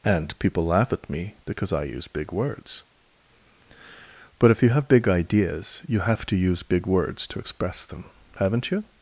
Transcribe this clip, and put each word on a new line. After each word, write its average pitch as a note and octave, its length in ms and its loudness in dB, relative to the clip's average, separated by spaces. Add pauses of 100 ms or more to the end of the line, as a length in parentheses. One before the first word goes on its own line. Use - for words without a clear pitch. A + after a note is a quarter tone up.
And E2 360 0
people F2+ 260 0
laugh F2+ 280 2
at - 180 -6
me F2 260 -8 (100)
because - 260 -6
I D2 120 -2
use B1+ 240 -10
big D2+ 240 -8
words. - 520 -6 (1500)
But A#2 120 8
if A2+ 120 4
you B2 80 6
have C#3 180 0
big A#2 200 6
ideas F2+ 800 0
you A2 140 0
have G#2+ 260 -2
to G2+ 100 -2
use F#2 260 2
big F2+ 240 0
words F#2 420 -2
to - 120 -10
express - 480 -6
them, D#2+ 180 -14 (320)
haven't G#2+ 340 0
you?" G#3 140 -2 (180)